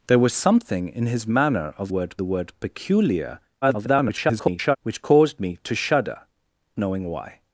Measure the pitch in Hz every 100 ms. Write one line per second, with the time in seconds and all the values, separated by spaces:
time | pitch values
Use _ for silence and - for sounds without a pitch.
0 | - 123 123 - 185 233 - 92 90 -
1 | 117 117 110 123 147 107 76 - 98 95
2 | 90 - 92 92 87 _ 104 - - 202
3 | 190 90 71 - _ _ 135 110 117 139
4 | 135 - 156 113 - 90 - 139 117 -
5 | - 147 151 - 92 85 - 117 - 147
6 | 98 55 _ _ _ _ _ - 98 95
7 | 90 76 52 - _